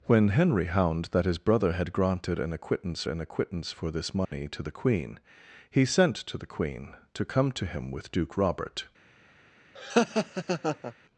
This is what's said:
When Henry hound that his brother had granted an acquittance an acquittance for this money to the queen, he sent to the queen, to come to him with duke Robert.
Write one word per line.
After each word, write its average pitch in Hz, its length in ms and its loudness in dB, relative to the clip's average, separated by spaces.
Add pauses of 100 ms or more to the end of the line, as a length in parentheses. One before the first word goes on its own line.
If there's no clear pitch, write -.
When 107 220 8
Henry 113 360 4
hound 85 460 2
that 90 140 2
his 87 120 2
brother 101 360 2
had 87 200 -2
granted 92 460 0
an 82 140 -4
acquittance - 540 -4
an 82 140 -4
acquittance - 500 -6
for - 200 -6
this 80 240 -6
money 73 340 -4
to - 140 -10
the 76 100 -6
queen, 87 460 -2 (520)
he 135 160 4
sent 165 300 4
to - 200 -10
the - 100 -10
queen, 71 480 -6 (200)
to - 100 -2
come 135 280 2
to - 120 -6
him 76 260 -6
with 69 220 -8
duke 85 240 0
Robert. - 520 0 (2250)